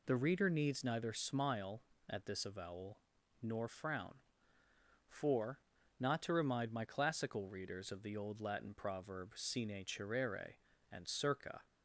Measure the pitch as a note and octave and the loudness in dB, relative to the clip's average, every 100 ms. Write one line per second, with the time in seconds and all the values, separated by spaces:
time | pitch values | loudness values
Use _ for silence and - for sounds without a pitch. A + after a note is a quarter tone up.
0 | - B2+ C#3+ F3+ G3 D#3+ D3 C3+ B2+ A#2 | 4 4 4 4 4 6 4 2 2 2
1 | A2+ G#2+ - C#3 C#3 A2+ F#2+ A2 - _ | 0 -2 0 2 2 2 -2 -6 -12 _
2 | - G#2 - G2 G#2 G2 F2 F2 F#2+ G#2 | -6 -4 -2 -2 -4 -6 -6 -6 -8 -12
3 | _ _ _ _ A2+ A2+ A#2 - D#3 C#3 | _ _ _ _ -2 0 -2 -4 -4 -4
4 | F#2 - _ _ _ _ _ _ _ _ | -4 -12 _ _ _ _ _ _ _ _
5 | _ - D3 B2+ A2 C#3 _ _ _ _ | _ 0 4 4 2 -6 _ _ _ _
6 | B2+ D#3+ - E3+ C#3+ A#2+ A#2 A2+ A2 - | 2 2 4 4 6 4 2 0 -2 2
7 | D3 E3 C3+ A2 G2 F#2+ F#2 F2+ F#2+ G2 | 2 2 -2 -2 -4 -6 -6 -6 -6 -6
8 | G#2 G#2 G#2 G#2 G#2+ G2+ G2+ G#2 G2+ F#2+ | -4 -2 -2 -2 -2 -2 -4 -4 -4 -4
9 | G2 F#2 F#2 - - B2+ A2 G2+ F#2+ - | -4 -8 -8 -6 -4 -2 -2 -4 -6 -6
10 | G2+ A#2+ B2+ - - - _ _ _ F#2 | -2 0 0 -2 -6 -12 _ _ _ -10
11 | F2 - C#3+ C#3+ - - - _ | -4 0 2 2 -4 -10 -14 _